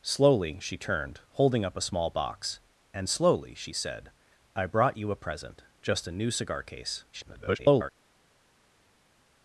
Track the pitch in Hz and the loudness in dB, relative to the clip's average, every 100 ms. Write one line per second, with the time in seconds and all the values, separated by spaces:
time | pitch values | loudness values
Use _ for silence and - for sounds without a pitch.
0 | - - 139 120 82 80 - 92 - 85 | -6 6 6 6 2 -4 -8 -8 -4 -4
1 | 71 - _ - 139 120 95 87 - 90 | -4 -10 _ 2 4 4 0 -4 -4 -2
2 | 82 78 65 - - - _ _ _ 98 | -2 -2 -4 -6 -10 -10 _ _ _ -8
3 | 95 - 175 110 64 - - - - 55 | -4 2 4 2 -2 -14 -10 -6 -6 -8
4 | - _ _ _ _ - 92 110 131 110 | -14 _ _ _ _ -4 0 4 2 2
5 | 104 98 85 76 62 - - _ - 98 | -4 -4 -6 -8 -10 -16 -20 _ -2 -2
6 | - 87 117 - 107 73 - 62 - - | -2 -4 -2 -2 -4 -6 -8 -10 -10 -10
7 | - - - - - - - 139 139 _ | -12 -18 -18 -10 -4 2 6 6 2 _
8 | _ _ _ _ _ _ _ _ _ _ | _ _ _ _ _ _ _ _ _ _
9 | _ _ _ _ | _ _ _ _